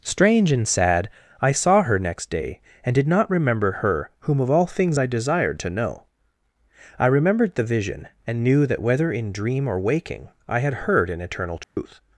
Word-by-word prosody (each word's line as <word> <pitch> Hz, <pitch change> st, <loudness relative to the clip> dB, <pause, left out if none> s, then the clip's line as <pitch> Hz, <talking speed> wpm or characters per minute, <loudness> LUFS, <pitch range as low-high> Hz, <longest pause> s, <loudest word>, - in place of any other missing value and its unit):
Strange 205 Hz, -2 st, +4 dB
and 120 Hz, -5 st, +1 dB
sad 90 Hz, -4 st, +2 dB, 0.3 s
I 130 Hz, +2 st, +4 dB
saw 185 Hz, +8 st, +5 dB
her 105 Hz, -, +1 dB
next 85 Hz, -3 st, -6 dB
day -, -, -6 dB, 0.2 s
and 125 Hz, 0 st, -1 dB
did 140 Hz, +1 st, +3 dB
not 200 Hz, +6 st, +3 dB
remember 120 Hz, -, 0 dB
her -, -, -1 dB
whom 145 Hz, -2 st, 0 dB
of 130 Hz, -1 st, 0 dB
all 165 Hz, +5 st, +4 dB
things 175 Hz, -5 st, 0 dB
I 135 Hz, -, +2 dB
desired 120 Hz, -3 st, -1 dB
to -, -, -5 dB
know. -, -, -5 dB, 0.9 s
I 125 Hz, -, +3 dB
remembered 185 Hz, -, +3 dB
the 120 Hz, -, -1 dB
vision 110 Hz, -4 st, -4 dB, 0.2 s
and 115 Hz, +1 st, -4 dB
knew 135 Hz, +4 st, +4 dB
that 130 Hz, -, -3 dB
whether 130 Hz, +9 st, +1 dB
in 110 Hz, -4 st, -5 dB
dream 125 Hz, +7 st, -3 dB
or 105 Hz, -7 st, -2 dB
waking 150 Hz, -, -3 dB, 0.2 s
I 120 Hz, -, -1 dB
had 140 Hz, -2 st, -3 dB
heard 85 Hz, -, +2 dB
an 85 Hz, -1 st, -6 dB
eternal 90 Hz, -1 st, -7 dB
truth. -, -, -11 dB
130 Hz, 190 wpm, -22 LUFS, 105-160 Hz, 0.9 s, saw